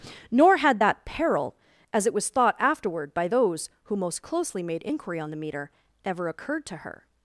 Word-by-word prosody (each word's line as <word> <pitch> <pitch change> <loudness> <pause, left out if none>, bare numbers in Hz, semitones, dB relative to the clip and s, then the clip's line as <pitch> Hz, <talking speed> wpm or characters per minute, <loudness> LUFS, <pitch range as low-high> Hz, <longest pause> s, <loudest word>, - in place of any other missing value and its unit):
Nor 330 +11 +8
had 285 - +4
that 210 -2 +3
peril, 325 +2 -1 0.4
as 220 -1 +1
it 235 - +2
was 210 - 0
thought 250 -2 +3
afterward 205 - -1
by 175 +1 0
those 175 -8 +1
who 210 - -4
most 180 -3 -4
closely 325 - -4
made 165 -1 -5
inquiry 185 - -5
on 155 -1 -8
the 155 - -10
meter, 155 -1 -8 0.3
ever 180 -3 -4
occurred 295 - -6
to - - -10
her. - - -15
200 Hz, 190 wpm, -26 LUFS, 165-275 Hz, 0.4 s, Nor